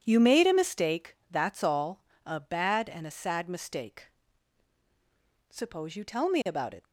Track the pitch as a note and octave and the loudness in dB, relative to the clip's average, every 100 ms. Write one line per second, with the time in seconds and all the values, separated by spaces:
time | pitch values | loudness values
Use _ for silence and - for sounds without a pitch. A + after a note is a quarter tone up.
0 | - A3+ A#3+ D4 F4+ F#4 F4+ - E3 E3 | 4 6 8 8 6 4 2 0 -2 -2
1 | - _ _ D#3 E3+ - F3 D3 D3+ F#3+ | -8 _ _ -2 -2 0 0 0 -2 -8
2 | _ _ - D#3+ C#3+ E3+ F#3 G#3+ G#3+ E3+ | _ _ -10 -10 -6 -2 0 0 -2 -10
3 | D#3 - F#3+ E3+ E3+ F3 - D3+ A2+ - | -14 -8 -4 -4 -4 -10 -8 -10 -10 -18
4 | - _ _ _ _ _ _ _ _ _ | -20 _ _ _ _ _ _ _ _ _
5 | _ _ _ _ _ - A#3 E3+ D#3+ F#3+ | _ _ _ _ _ -12 -10 -8 -10 -10
6 | G#3 A#3+ F4 F4 G3+ D#3 A#2+ F2+ _ | -8 -4 0 0 0 -4 -6 -10 _